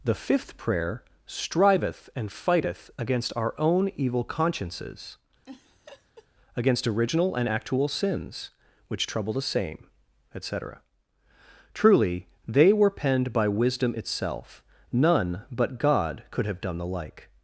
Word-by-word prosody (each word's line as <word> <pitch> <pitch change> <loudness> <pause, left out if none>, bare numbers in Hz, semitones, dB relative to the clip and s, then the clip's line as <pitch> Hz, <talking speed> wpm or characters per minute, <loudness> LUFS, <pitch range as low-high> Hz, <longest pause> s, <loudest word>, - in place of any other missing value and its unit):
The - - +1
fifth 275 - -2
prayer 85 -7 -2 0.2
striveth 195 +2 +2
and 110 -6 -5
fighteth 175 - -1
against 120 -1 -2
our 115 -1 -1
own 180 +5 +3
evil 125 -3 -1
consciences, 135 - -4 1.4
against 125 0 +2
original 120 - +1
and 120 -1 0
actual 130 +5 0
sins, 195 +6 -3 0.4
which - - -1
trouble 110 -1 -3
the 135 - -2
same, 80 - -4 0.4
et - - -10
cetera. - - -7 0.9
Truly 95 - +5 0.2
they 150 - +7
were 205 -1 +5
penned 130 - 0
by 110 -3 +2
wisdom 120 +3 +1
itself; 115 - -6 0.3
none 120 - +3
but 120 0 -2
God 145 +3 +1
could 120 -4 -2
have 100 -3 -5
done 90 -3 -5
the 85 - -5
like. 90 -4 -8
125 Hz, 125 wpm, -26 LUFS, 110-155 Hz, 1.4 s, they